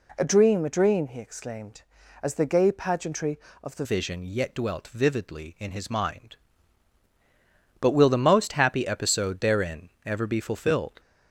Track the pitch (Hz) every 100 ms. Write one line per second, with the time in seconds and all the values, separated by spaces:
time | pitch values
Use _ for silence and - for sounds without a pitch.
0 | _ - 151 196 220 202 156 180 202 202
1 | 139 127 107 - 123 110 104 - _ _
2 | - - 143 - 147 175 190 196 190 175
3 | 165 151 156 147 - - - - 139 185
4 | 87 90 90 107 127 - 113 85 - 113
5 | 143 127 - 78 78 _ 101 98 - 110
6 | 92 - - - _ _ _ _ _ _
7 | _ _ _ _ _ _ _ _ 127 147
8 | 143 123 139 202 - 147 131 131 120 107
9 | 104 - 98 95 110 107 87 80 87 _
10 | 110 104 110 110 - 107 156 147 82 _
11 | _ _ _